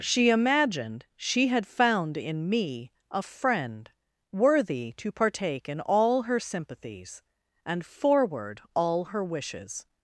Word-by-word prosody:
She 240 Hz, -1 st, +4 dB
imagined 225 Hz, -, +2 dB
she 255 Hz, +2 st, +2 dB
had 240 Hz, -5 st, 0 dB
found 205 Hz, -12 st, +2 dB
in 160 Hz, +3 st, -5 dB
me 140 Hz, -, -2 dB, 0.2 s
a 195 Hz, -, -2 dB
friend 130 Hz, -, -3 dB, 0.4 s
worthy 195 Hz, -, +2 dB
to 210 Hz, -, -7 dB
partake 190 Hz, -, -1 dB
in 145 Hz, +1 st, -6 dB
all 225 Hz, +8 st, +3 dB
her 240 Hz, 0 st, -1 dB
sympathies 125 Hz, -, -10 dB, 0.4 s
and 170 Hz, 0 st, -4 dB
forward 245 Hz, -, 0 dB
all 170 Hz, +1 st, +1 dB
her 205 Hz, -3 st, -3 dB
wishes. 160 Hz, -7 st, -8 dB
185 Hz, 125 wpm, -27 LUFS, -, 0.4 s, She